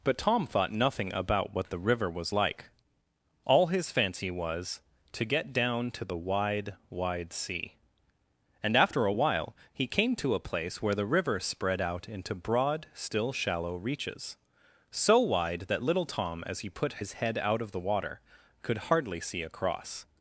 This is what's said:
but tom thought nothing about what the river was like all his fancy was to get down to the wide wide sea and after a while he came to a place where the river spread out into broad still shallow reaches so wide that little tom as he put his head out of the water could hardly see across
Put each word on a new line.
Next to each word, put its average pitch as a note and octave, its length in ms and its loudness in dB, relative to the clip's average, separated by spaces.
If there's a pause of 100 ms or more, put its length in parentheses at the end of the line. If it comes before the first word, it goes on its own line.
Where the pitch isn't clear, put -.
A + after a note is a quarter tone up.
but C3 140 2
tom G#3+ 300 2
thought F#2+ 240 2
nothing G#2+ 420 2
about G2 400 2
what F#2+ 160 -2
the F2 100 -4
river G#2+ 300 2
was E2+ 240 -4
like G2+ 380 0 (720)
all D#3+ 240 6
his F3+ 240 -2
fancy G2 380 0
was F2 520 -4 (300)
to - 140 -4
get C#3+ 280 -2
down A#2+ 380 0
to - 140 -8
the F2+ 120 -4
wide G2+ 580 0 (140)
wide F2 440 -4
sea - 420 -8 (880)
and G#2+ 140 2
after C#3 300 6
a G2+ 80 4
while G#2+ 420 0 (180)
he C3 140 -2
came A#3 300 2
to B2 180 2
a - 100 -4
place F2 360 -4
where G#2 120 2
the G2+ 120 0
river C3 340 0
spread F#2+ 420 -2
out F2 260 -4
into G2+ 280 -6
broad C3 580 0
still A2 380 -2
shallow F2 440 -2
reaches - 600 -6 (540)
so A3+ 280 6
wide F2+ 420 2
that F#2+ 200 0
little E3+ 240 2
tom E2+ 400 -4
as F2+ 140 -6
he G2+ 100 -8
put - 340 -4
his G2+ 120 -6
head A2+ 260 -2
out A2 220 0
of G#2+ 100 -6
the F#2 80 -4
water F#2 420 -2 (420)
could A2 160 -2
hardly A2 420 0
see F2 220 -6
across - 640 -4 (140)